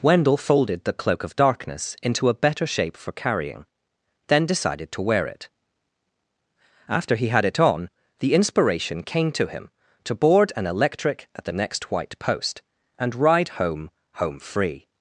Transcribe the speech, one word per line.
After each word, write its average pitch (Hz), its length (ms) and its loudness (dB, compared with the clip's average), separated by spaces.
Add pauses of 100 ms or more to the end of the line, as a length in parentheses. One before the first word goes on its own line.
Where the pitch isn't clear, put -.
Wendell 147 340 4
folded 120 460 2
the 101 100 -2
Cloak - 300 -2
of 87 120 -10
Darkness 127 640 -2
into 123 260 0
a 120 60 4
better 151 320 0
shape - 320 -4
for - 140 -10
carrying, 78 540 -6 (600)
then 151 200 4
decided 80 440 -4
to - 100 -8
wear 98 260 0
it. - 200 -14 (1400)
After 156 260 0
he 117 120 -2
had 110 180 2
it 95 140 0
on, 90 300 2 (300)
the 131 140 0
inspiration 107 680 0
came 160 300 -2
to 113 120 0
him - 240 -14 (340)
to 120 120 -4
board 190 400 4
an 104 100 -4
electric 117 680 -2
at - 100 -14
the 85 80 -4
next - 400 -4
white 87 260 -4
post, - 440 -4 (360)
and 123 160 -2
ride 160 340 2
home 78 400 -4 (240)
home 73 260 -4
free. 82 480 -4 (140)